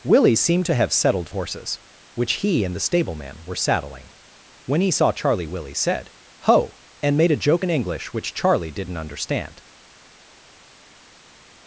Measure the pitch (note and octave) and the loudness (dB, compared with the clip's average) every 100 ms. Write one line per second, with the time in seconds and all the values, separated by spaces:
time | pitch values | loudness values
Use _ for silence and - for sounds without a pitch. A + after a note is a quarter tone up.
0 | B2 A#3+ G#3 A2+ - F3 F3+ B2 G#2+ - | 6 6 6 4 2 2 2 2 2 2
1 | C#3 G2 E2+ G2 E2+ - - - - - | 2 0 -4 -6 -6 -8 -10 -12 -12 -20
2 | - - A#2+ - G#3 D#3 F#2 F2 - F3 | -12 -4 -2 0 0 0 0 -2 0 0
3 | C3 D#2 C#2 E2 E2 F2+ - G2+ D2 C2+ | -2 -6 -10 -14 -10 -4 0 0 -2 -14
4 | - - - - - - - D3+ G3 - | -18 -20 -20 -20 -20 -16 -2 0 2 2
5 | C#3 - C#3+ G#2+ D#2+ F2+ C#2+ C#2 E3 - | 2 2 0 0 -2 -6 -8 -4 -2 -4
6 | - - - - - A#3 - - - - | -8 -20 -20 -4 2 2 2 -10 -20 -4
7 | D3 C#3+ E3 C3+ C3+ E3+ F3+ D#3+ F#2 D#2 | 0 2 2 2 2 0 0 -2 -2 -4
8 | - A2+ - - F#3+ C3 D#2+ D#2 F#2+ F2 | -6 -6 -6 -2 0 0 -2 -6 -6 -6
9 | D#2 C#2+ - C3+ D#2 - - - - - | -6 -10 -4 -4 -4 -14 -20 -20 -20 -20
10 | - - - - - - - - - - | -20 -20 -20 -20 -20 -20 -20 -20 -20 -20
11 | - - - - - - | -20 -20 -20 -20 -20 -20